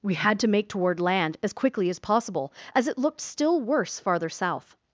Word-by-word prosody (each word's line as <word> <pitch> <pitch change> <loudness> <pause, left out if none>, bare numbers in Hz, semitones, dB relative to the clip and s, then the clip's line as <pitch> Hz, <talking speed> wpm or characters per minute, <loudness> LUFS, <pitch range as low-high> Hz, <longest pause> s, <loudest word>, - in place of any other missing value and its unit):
We 195 -3 0
had 210 +4 +3
to 235 - +3
make 210 -1 +3
toward 180 -3 0
land 175 -3 +1
as 210 - -1
quickly 225 -9 0
as 180 -2 -5
possible, 210 - -1 0.2
as 260 -1 +3
it - - -3
looked 300 +3 -1
still 320 +3 +1
worse 250 - -1
farther 170 -3 0
south. - - -4
205 Hz, 205 wpm, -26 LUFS, 180-240 Hz, 0.2 s, had